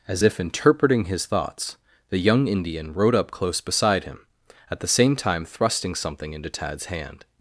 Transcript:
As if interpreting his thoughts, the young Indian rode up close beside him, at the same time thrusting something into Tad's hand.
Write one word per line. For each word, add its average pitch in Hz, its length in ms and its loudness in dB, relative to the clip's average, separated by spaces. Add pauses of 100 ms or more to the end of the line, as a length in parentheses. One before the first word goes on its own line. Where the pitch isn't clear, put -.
As 95 160 0
if 107 180 4
interpreting 127 640 4
his 90 200 -4
thoughts, - 520 -4 (320)
the 95 80 -2
young 110 300 4
Indian 85 460 -4
rode 110 220 4
up 92 160 0
close 90 300 -4
beside 101 440 0
him, - 180 -14 (500)
at - 80 -8
the - 80 -6
same 135 280 4
time 85 300 -2
thrusting 101 500 -2
something 78 380 -8
into 73 160 -10
Tad's 73 360 -8
hand. 76 400 -10 (160)